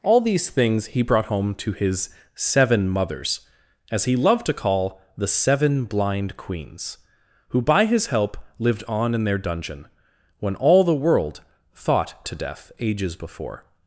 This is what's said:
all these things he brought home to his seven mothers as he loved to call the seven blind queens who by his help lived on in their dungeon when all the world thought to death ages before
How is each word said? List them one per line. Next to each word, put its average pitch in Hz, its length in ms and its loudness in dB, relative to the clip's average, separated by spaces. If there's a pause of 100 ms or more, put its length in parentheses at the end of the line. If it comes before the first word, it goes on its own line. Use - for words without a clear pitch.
all 220 160 6
these 220 300 0
things 110 380 2
he 120 160 -2
brought 113 220 2
home 101 300 -2
to - 180 -4
his 92 360 -2 (240)
seven 113 560 2
mothers 92 580 -4 (440)
as 110 140 -2
he 127 100 2
loved 202 320 2
to 147 60 0
call 95 460 0 (160)
the 101 120 -2
seven 139 580 0
blind 101 520 -2
queens - 600 -10 (520)
who 127 120 0
by 156 240 4
his 220 220 0
help 107 300 0 (200)
lived 113 300 0
on 113 260 0
in 113 120 0
their 101 120 0
dungeon 85 500 -6 (520)
when 98 160 -2
all 175 280 6
the 170 120 2
world 131 460 0 (340)
thought - 500 -2
to - 100 -10
death 71 420 -10
ages 101 380 -2
before 67 480 -12 (220)